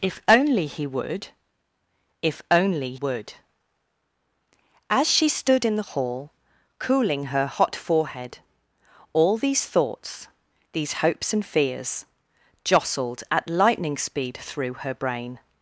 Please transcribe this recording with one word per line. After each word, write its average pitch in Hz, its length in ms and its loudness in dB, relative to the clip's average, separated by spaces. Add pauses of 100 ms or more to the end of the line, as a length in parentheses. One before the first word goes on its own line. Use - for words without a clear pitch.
If 185 260 -4
only 240 380 6
he 147 220 -6
would! 131 400 -4 (960)
If 156 260 -2
only 170 460 2
would! 131 400 -4 (1600)
As 247 180 2
she - 200 2
stood 262 360 2
in 214 120 0
the 208 180 -6
hall, 131 380 -4 (460)
cooling 185 480 0
her 135 200 0
hot - 300 0
forehead, 139 640 -2 (720)
all 175 260 4
these 277 280 0
thoughts, - 600 -2 (460)
these 151 220 -4
hopes - 380 0
and 214 140 -2
fears, - 600 -2 (580)
jostled 127 680 0
at 160 200 0
lightning 170 460 2
speed 127 400 -6
through 127 380 -6
her 135 200 -4
brain. 123 440 -6 (240)